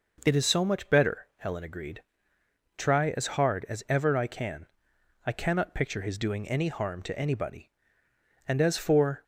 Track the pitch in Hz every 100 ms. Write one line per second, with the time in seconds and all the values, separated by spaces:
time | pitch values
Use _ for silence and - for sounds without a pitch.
0 | _ _ 151 143 - 175 190 196 - 143
1 | 123 - - _ - 87 85 87 76 -
2 | _ _ _ _ _ _ _ - - 143
3 | 156 - - - 139 95 - 110 - 139
4 | 151 135 120 - 117 76 82 _ _ _
5 | _ _ - - - 175 - - 139 104
6 | 101 98 110 101 104 131 165 - 101 90
7 | - - 143 120 78 - - _ _ _
8 | _ _ _ _ - 135 160 160 - 151
9 | 139 139